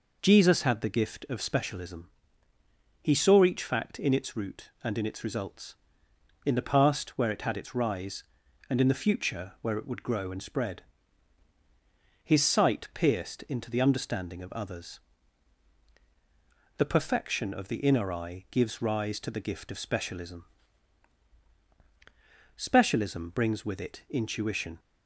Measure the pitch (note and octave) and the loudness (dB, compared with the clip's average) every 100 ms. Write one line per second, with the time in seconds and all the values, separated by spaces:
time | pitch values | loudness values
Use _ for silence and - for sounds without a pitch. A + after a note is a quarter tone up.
0 | _ _ - G#3 F3+ E3+ C#3 A2 A2 A#2 | _ _ 6 8 8 4 2 0 -2 0
1 | A2 - - A#2+ - C3 - F#2 F2+ E2+ | -2 -4 -8 -8 -2 -4 -4 -10 -10 -12
2 | E2+ _ _ _ _ _ _ _ _ _ | -16 _ _ _ _ _ _ _ _ _
3 | - C#3+ - G3 F#3 F3+ - A#2 - - | 0 2 8 8 8 2 -4 -4 -4 -2
4 | E3 C3+ - A#2 G2+ - - _ B2 G#2+ | 0 0 0 -6 -6 -8 -20 _ -6 -2
5 | G#2+ - A2+ G#2+ G2 - - - _ _ | -4 -6 -6 -6 -8 -12 -20 -20 _ _
6 | _ _ _ _ - A#2+ - C#3 C#3+ C#3 | _ _ _ _ -2 -2 2 4 4 2
7 | - - A#2 G2+ A#2+ G#2 - B2 A#2 F#2+ | -8 -2 -2 -2 -4 -6 -6 -4 -2 -2
8 | G2 - _ _ _ _ - B2 C3 B2+ | -6 -10 _ _ _ _ -4 2 4 4
9 | G#3 G3+ - F2 F#2 - A#2 G#2+ C#3 A#2+ | 2 0 -2 -6 -10 -6 -4 -4 -4 -8
10 | - A2 F#2+ F#2 - C#3+ A2+ F2+ - _ | -2 -4 -2 -8 -6 -4 -4 -6 -16 _
11 | _ _ _ _ _ _ _ _ _ _ | _ _ _ _ _ _ _ _ _ _
12 | _ _ - D3+ - - D#3+ - - - | _ _ 2 2 4 2 2 2 -8 0
13 | D#3+ G2+ - - - B2 A2 A#2 C3 C3 | 2 2 -6 -12 -8 -8 -4 2 4 4
14 | - G#2 F2+ F2 F#2 - F#2+ F2 - - | -2 -6 -4 -10 -8 -8 -8 -10 -14 -20
15 | _ _ _ _ _ _ _ _ _ _ | _ _ _ _ _ _ _ _ _ _
16 | _ _ _ _ _ _ _ - C#3 - | _ _ _ _ _ _ _ -2 2 2
17 | - B3 - - G2+ F#2 F#2+ A#2 C#3 C3 | 0 -4 -2 -4 -4 -6 -6 0 4 4
18 | G2 F2 E2+ F2+ - B2+ A2+ - A2+ G#2+ | 2 -4 -6 -10 -4 0 0 0 -2 -2
19 | G#2 G#2 - A2+ G2 F2+ - G2+ - A2 | -2 -6 -6 -6 -6 -8 -10 -12 -4 -4
20 | - F2+ F2 F2 - _ _ _ _ _ | -4 -8 -10 -14 -18 _ _ _ _ _
21 | _ _ _ _ _ _ _ _ _ _ | _ _ _ _ _ _ _ _ _ _
22 | - _ _ - _ - - B3+ - B2 | -20 _ _ -20 _ -12 4 4 6 2
23 | G2+ F2 E2+ B2+ A2+ G#2+ G#2 F#2+ F#2+ - | 0 -4 -6 0 0 0 -4 -6 -8 -12
24 | _ B2+ A2 - G#2+ G2+ E2+ D#2+ _ _ | _ -4 -4 -4 -4 -4 -8 -12 _ _